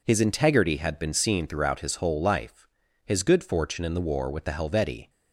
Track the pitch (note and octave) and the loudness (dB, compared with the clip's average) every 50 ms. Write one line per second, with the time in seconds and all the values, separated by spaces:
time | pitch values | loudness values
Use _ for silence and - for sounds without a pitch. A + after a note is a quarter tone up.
0 | _ - A#2 G#2 A2+ G#2+ - - D3+ D#3 D3 B2 F#2 D#2+ D#2 D2 D#2+ E2 D2+ - | _ 0 2 2 2 0 2 4 2 4 6 6 4 4 0 -2 -4 -6 -4 -4
1 | D#2+ D#2 D2 - - A#2 G#2 F2+ D#2+ D2 D#2 D2+ D2 C#2+ C2+ - - C#2+ - - | -6 -4 -2 -2 0 0 0 0 -2 -4 -4 -2 0 -2 -2 -2 -4 -8 -6 -2
2 | F2+ E2+ D#2 D2+ E2 G2+ G2+ C#2 A1+ - _ _ _ _ _ _ _ _ _ _ | -2 -2 0 0 0 0 0 0 -4 -8 _ _ _ _ _ _ _ _ _ _
3 | _ - G#2+ F#2 - - F3+ F3+ - - G2 E2 D#2 - - - E2+ E2 E2 F2 | _ -2 -2 0 4 4 4 4 2 -2 -2 -2 0 -2 -4 -4 -4 -2 -2 -2
4 | F2+ D#2+ C#2+ C2+ C2 C2 C#2+ D#2 - - D2 D#2 D#2+ D#2 D2+ A2 G2+ D2+ B1 A1 | -2 -2 -2 -2 -2 -4 -6 -4 -6 -6 -4 -4 -4 0 0 0 0 0 -4 -10
5 | - _ _ _ _ _ | -14 _ _ _ _ _